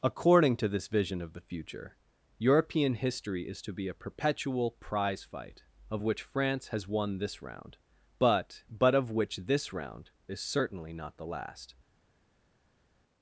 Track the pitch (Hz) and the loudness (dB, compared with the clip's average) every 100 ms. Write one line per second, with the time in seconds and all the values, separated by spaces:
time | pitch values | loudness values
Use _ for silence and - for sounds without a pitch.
0 | 127 - 170 175 151 117 104 101 - 107 | 0 2 6 8 8 4 2 0 0 0
1 | 92 92 82 85 _ 85 76 55 64 _ | 0 -2 -6 -10 _ -8 -8 -12 -12 _
2 | _ _ _ _ 117 147 156 160 143 117 | _ _ _ _ 6 6 4 0 2 2
3 | 127 - 107 92 82 98 - 95 95 - | -2 -2 -4 -4 -4 -8 -8 -6 -6 -6
4 | - - 151 147 143 127 120 _ - 104 | -10 -2 0 0 -2 0 -2 _ -4 0
5 | 101 98 - 71 50 - _ _ - 107 | 0 -2 -8 -12 -12 -16 _ _ -8 -2
6 | 107 104 - 135 135 135 - 113 95 107 | 0 -2 -4 -2 -2 -2 -4 -6 -2 0
7 | 104 95 101 - 64 53 - - _ _ | 0 -2 -4 -6 -12 -12 -16 -20 _ _
8 | _ _ 123 101 - - _ 107 127 135 | _ _ 4 4 -2 -16 _ 4 6 6
9 | 123 110 104 - 90 143 - 90 69 53 | 2 0 0 -2 -2 -2 -2 -6 -8 -12
10 | - _ - 95 - 143 131 95 80 82 | -16 _ -12 -10 -4 -2 -2 -6 -10 -10
11 | 76 _ 80 80 - - - - _ _ | -12 _ -8 -8 -8 -14 -20 -20 _ _
12 | _ _ _ _ _ _ _ _ _ _ | _ _ _ _ _ _ _ _ _ _
13 | _ _ | _ _